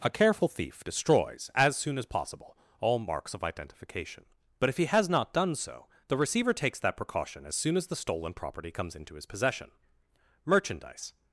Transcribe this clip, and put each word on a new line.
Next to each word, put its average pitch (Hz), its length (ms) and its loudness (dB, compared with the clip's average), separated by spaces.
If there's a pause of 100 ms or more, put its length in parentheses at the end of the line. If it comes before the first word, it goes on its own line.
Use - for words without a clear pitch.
"A 123 60 2
careful 208 380 4
thief - 380 -6
destroys, - 680 2
as 139 220 4
soon 139 220 -2
as 120 60 -6
possible, - 520 -6 (220)
all 117 200 4
marks 85 360 -4
of 98 80 -6
identification, - 840 -8 (360)
but 127 80 4
if 131 80 -2
he 175 80 2
has 196 240 4
not 151 240 2
done 170 240 2
so, - 300 -10 (200)
the 135 100 0
receiver 233 360 2
takes - 260 -2
that 95 160 2
precaution - 500 -6
as 76 120 -6
soon 160 180 2
as 180 120 0
the - 100 -4
stolen 82 360 -4
property 80 380 -8
comes 87 240 -6
into 76 200 -12
his 76 100 -14
possession. - 480 -4 (720)
Merchandise 107 720 0 (180)